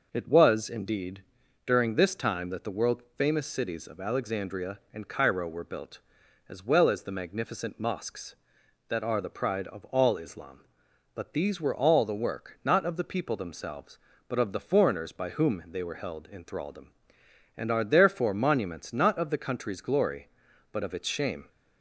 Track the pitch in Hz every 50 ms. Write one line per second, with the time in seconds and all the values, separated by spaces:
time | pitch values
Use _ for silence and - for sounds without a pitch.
0 | _ _ - 123 101 120 127 165 160 127 110 110 107 - 117 113 104 104 110 101
1 | 92 92 95 98 - _ _ _ _ _ _ _ _ - 127 123 120 113 110 123
2 | 185 190 - - - 113 92 87 90 90 92 87 - 110 92 101 117 120 123 123
3 | - _ _ - 135 147 156 156 143 - - - 123 92 85 82 - - 78 85
4 | 95 104 120 135 120 110 113 104 98 90 95 92 90 92 101 - _ _ - 113
5 | 104 - - - 135 123 95 90 87 85 80 85 82 _ 92 76 71 - - -
6 | _ _ _ _ _ _ _ _ _ - - 92 92 110 147 175 170 131 104 92
7 | - 104 98 98 90 82 95 110 113 - 117 - - 107 - - 110 117 101 -
8 | - - _ - - - - _ _ _ _ _ _ _ _ _ _ _ 117 113
9 | 107 117 113 104 90 87 _ - 123 107 95 95 92 - 98 104 - - - 131
10 | 131 123 104 82 82 - - 80 73 67 67 71 _ _ _ _ _ _ _ _
11 | _ _ _ 113 107 _ - 147 180 208 196 - 160 139 117 - 131 156 165 143
12 | 113 101 104 104 117 104 76 - _ - - _ _ 127 156 190 - 170 165 160
13 | 170 - - 185 - - 113 95 95 87 80 - - 82 73 71 - - - _
14 | _ _ _ _ _ _ 123 120 120 101 95 101 - _ 180 208 196 139 98 82
15 | 82 78 - - 92 87 - - 160 151 107 87 82 85 82 92 90 85 82 -
16 | - 90 82 78 78 - 101 92 85 - 98 87 73 73 67 71 67 69 _ _
17 | _ _ _ _ _ _ - _ _ _ _ - 113 113 117 113 110 101 139 170
18 | 196 185 - - 127 110 95 101 123 147 151 131 104 90 82 78 - - - 120
19 | 160 208 - - 170 143 151 139 - - 127 120 - 110 95 90 - - 131 143
20 | 120 80 71 71 - _ _ _ _ _ _ _ _ _ - 107 98 95 92 87
21 | - - - - 143 127 82 73 71 - _ _ _ _ _ _